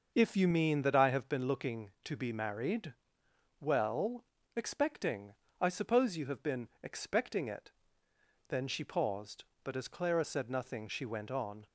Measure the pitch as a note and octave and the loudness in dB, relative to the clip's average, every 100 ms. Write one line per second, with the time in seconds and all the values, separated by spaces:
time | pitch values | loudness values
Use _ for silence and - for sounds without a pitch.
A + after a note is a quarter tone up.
0 | _ - A3 G3+ F#3 E3 D#3+ D3 C#3 C3+ | _ 4 4 6 6 6 4 4 4 6
1 | C3+ C3 - C3+ B2+ C3+ C#3 A2+ G#2 _ | 6 4 -2 -2 0 0 -2 -6 -10 _
2 | - C3+ B2 A2 A2 G#2 C3+ A3+ E3 - | -8 -4 -4 -2 -4 -2 -2 -2 -6 -16
3 | _ _ _ _ _ _ C#3+ C3+ G#2+ A#2 | _ _ _ _ _ _ 0 2 2 0
4 | G#3 B3 _ _ _ - - - D4 - | -4 -4 _ _ _ -6 -6 -2 -2 0
5 | F3 G#2 G2+ - _ _ F3+ - G3+ A#3+ | -4 -4 -10 -20 _ _ -2 0 2 2
6 | B3+ E3 C3 C3 D#3 B2+ A2+ _ - - | 2 -2 -6 -4 -4 -4 -6 _ -12 -12
7 | - G3+ - G3+ B2+ G2+ - _ _ _ | -2 -2 0 -4 -4 -8 -12 _ _ _
8 | _ _ _ _ _ C3+ C3 - D3 F3+ | _ _ _ _ _ -4 -4 -6 -4 0
9 | A#2+ G2 G#2 - - _ - C3+ - - | 0 -2 -8 -16 -20 _ -6 -6 -8 -4
10 | F3 E3+ D3+ D3 A#2 C3 B2 A#2+ G#2+ - | 0 0 0 -4 -2 -4 -4 -8 -6 -6
11 | A#2+ A2 G#2 C3 G#2 G#2 G#2+ | -4 -6 -4 -4 -4 -8 -16